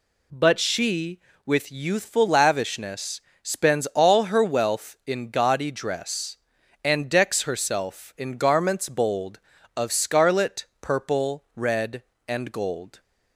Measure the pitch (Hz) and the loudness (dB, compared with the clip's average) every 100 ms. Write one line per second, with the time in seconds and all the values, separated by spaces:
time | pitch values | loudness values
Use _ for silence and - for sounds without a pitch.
0 | _ _ _ 135 165 170 - - 233 175 | _ _ _ 2 2 4 0 0 0 -2
1 | 165 175 _ _ - 147 - 135 151 208 | -4 -10 _ _ 0 0 0 -8 -4 -4
2 | - 226 220 151 147 143 117 - 101 98 | -2 0 4 6 6 4 -2 -6 -10 -8
3 | - - _ _ - - 156 147 135 - | -10 -12 _ _ -10 0 2 2 -2 4
4 | 170 208 202 220 208 135 107 110 - - | 6 6 4 0 2 2 0 -2 -8 -16
5 | - 127 120 123 120 135 147 131 113 87 | -8 -8 -4 0 2 2 -2 -6 -6 -6
6 | - - - - _ _ _ _ 143 151 | -8 -8 -10 -14 _ _ _ _ -2 -2
7 | 139 175 190 - 151 127 - 107 95 - | 2 2 2 0 -4 -4 -2 -2 -4 -10
8 | - - 131 123 139 151 180 196 - 123 | -20 -12 -10 0 2 2 0 -4 -6 -2
9 | 110 98 95 98 _ _ _ - 117 - | 0 0 -6 -14 _ _ _ -6 -4 -2
10 | - 156 170 185 196 - - _ - 135 | 0 4 4 4 -2 -6 -16 _ -4 -4
11 | - 143 135 143 _ - 120 113 110 123 | 0 -2 0 -6 _ -6 -2 -2 -4 -10
12 | _ _ - 120 120 110 98 85 95 - | _ _ -8 -6 -6 -6 -4 -6 -12 -20
13 | _ _ _ | _ _ _